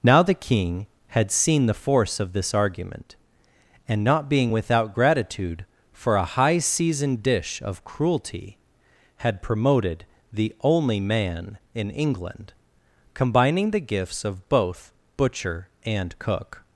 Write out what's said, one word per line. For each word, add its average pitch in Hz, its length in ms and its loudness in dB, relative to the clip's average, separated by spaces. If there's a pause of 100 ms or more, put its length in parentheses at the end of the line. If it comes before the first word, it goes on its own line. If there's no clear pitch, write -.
Now 131 200 8
the 185 100 2
King 95 540 -2 (220)
had 110 220 0
seen 151 340 2
the 110 80 2
force 127 460 0
of 90 140 -4
this 95 200 -4
argument; 95 640 -2 (720)
and 107 160 0
not 143 260 2
being 131 240 2
without 110 440 0
gratitude 104 720 0 (280)
for 110 240 0
a 92 80 2
high 151 340 2
seasoned 143 640 -2
dish 110 400 -2
of 101 220 -8
cruelty, 131 760 -4 (600)
had 107 220 -2
promoted 110 640 0 (280)
the 107 200 0 (100)
only 135 380 2
man 98 560 -2 (160)
in 107 180 -6
England, 101 600 -6 (640)
combining 135 560 2
the 208 100 -2
gifts 101 440 -4
of 98 240 -6
both 95 420 0 (260)
butcher 92 520 -4 (160)
and 98 340 -4
cook. - 440 -6 (120)